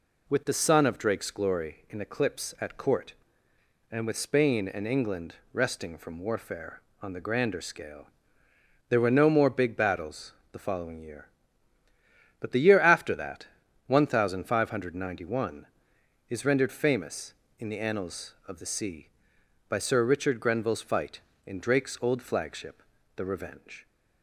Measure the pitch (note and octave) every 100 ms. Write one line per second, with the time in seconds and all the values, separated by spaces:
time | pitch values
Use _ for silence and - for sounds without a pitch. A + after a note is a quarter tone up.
0 | _ _ _ C#3 - - - D#3 C#3 G2
1 | A2 F#2+ - - G2 F2+ D#2+ - _ G#2+
2 | G2 - C#3 - - - G#2 - - A#2
3 | - _ _ _ _ _ _ _ _ A2+
4 | A2+ G#2 - C#3+ D3+ A#2 F#2+ G2+ G#2+ C3+
5 | A2 F2+ E2+ - _ A2+ B2 - F#2 D#2+
6 | - E2 G2 A2 - F2 D#2+ - _ _
7 | G2+ F2+ F2+ A#2 A#2+ F2 - - D2+ D2
8 | - _ _ _ _ _ _ _ _ A#2+
9 | A#2 C3 D#3 D3+ C#3 A#2 B2+ G#2 G#2 F2
10 | D#2 - - _ _ - - F#2 E2 E2
11 | D#2 D2 - _ _ _ _ _ _ _
12 | _ _ _ _ - B2 E3 G3 D#3+ E3+
13 | - D#2 C#2+ C#2 - _ _ _ - C3+
14 | D3 A#2 G2+ F#2 F2 A#2 A2 G#2 F2+ E2+
15 | F#2 F2 E2+ B2+ G2+ D2 - _ _ _
16 | _ _ _ A#2+ C#3+ C#3 C3 - D3+ A#2+
17 | D2+ - - _ _ _ A2 G#2 A2 G#2+
18 | F2 - - _ - F2 - - G#2+ D#2+
19 | - _ _ _ _ _ _ G#2 - C3
20 | A#2 C#3+ D3+ A#2 A#2 A#2 A2 G#2+ - G2+
21 | D2 - _ _ - F#2+ A2+ C3 C3+ -
22 | B2 B2 - G#2 D#2 - D2+ - _ _
23 | _ - F#2+ F#2+ E2 C#2 - - _ _
24 | _ _